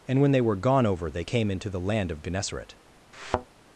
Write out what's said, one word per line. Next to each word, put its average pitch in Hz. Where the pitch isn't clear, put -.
And 131
when 143
they 131
were 110
gone 127
over, 87
they 85
came 113
into 95
the 92
land 95
of 76
Gennesaret. -